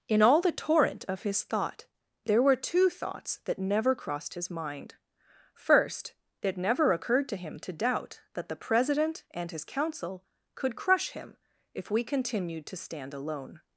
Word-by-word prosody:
In 215 Hz, -1 st, +4 dB
all 260 Hz, +10 st, +8 dB
the 360 Hz, -1 st, +3 dB
torrent 310 Hz, -2 st, +2 dB
of 190 Hz, -1 st, -4 dB
his 205 Hz, 0 st, +1 dB
thought -, -, -3 dB, 0.4 s
there 220 Hz, +2 st, +5 dB
were 270 Hz, 0 st, +7 dB
two 355 Hz, +9 st, +3 dB
thoughts 360 Hz, +1 st, -6 dB
that -, -, -2 dB
never 210 Hz, +7 st, +2 dB
crossed 145 Hz, -9 st, -6 dB
his 175 Hz, +1 st, -5 dB
mind. 150 Hz, -4 st, -7 dB, 0.6 s
First, -, -, +3 dB, 0.3 s
it 195 Hz, -1 st, -1 dB
never 235 Hz, -, +3 dB
occurred 245 Hz, +10 st, +2 dB
to 205 Hz, -, -3 dB
him 180 Hz, -4 st, -9 dB
to 185 Hz, -, -7 dB
doubt 240 Hz, +9 st, -2 dB
that -, -, -7 dB
the -, -, -4 dB
President 290 Hz, +7 st, +1 dB
and 175 Hz, 0 st, -6 dB
his 160 Hz, -2 st, -6 dB
Council 190 Hz, -, -4 dB, 0.3 s
could 260 Hz, -3 st, -2 dB
crush 375 Hz, -1 st, +3 dB
him -, -, -12 dB, 0.4 s
if -, -, -8 dB
we 225 Hz, +3 st, +2 dB
continued 215 Hz, -, -2 dB
to 190 Hz, -, -9 dB
stand 150 Hz, -6 st, -8 dB
alone. 140 Hz, 0 st, -7 dB
215 Hz, 170 wpm, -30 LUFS, 175-265 Hz, 0.6 s, all